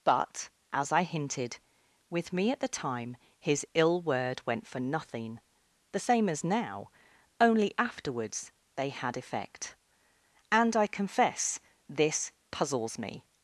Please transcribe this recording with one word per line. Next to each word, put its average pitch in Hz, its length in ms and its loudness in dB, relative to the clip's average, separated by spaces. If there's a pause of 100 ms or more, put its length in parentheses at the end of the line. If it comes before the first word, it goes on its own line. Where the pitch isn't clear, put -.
But, - 460 2 (240)
as 143 180 -2
I 160 120 4
hinted, 143 560 -4 (500)
with 170 240 -4
me 190 180 0
at 285 80 -4
the 262 80 -2
time 123 500 -6 (220)
his - 360 0
ill 165 260 4
word 127 440 0
went 117 200 -2
for - 140 -8
nothing; 123 600 -4 (520)
the 196 80 -2
same 226 320 2
as 151 140 -2
now; 165 460 -2 (500)
only 220 380 6
afterwards 123 720 -4 (240)
they 139 140 -2
had 127 280 -4
effect; - 580 -8 (760)
and 226 260 4
I 214 120 6
confess, - 720 0 (280)
this 156 440 0 (200)
puzzles 131 460 -2
me." 117 280 -10 (180)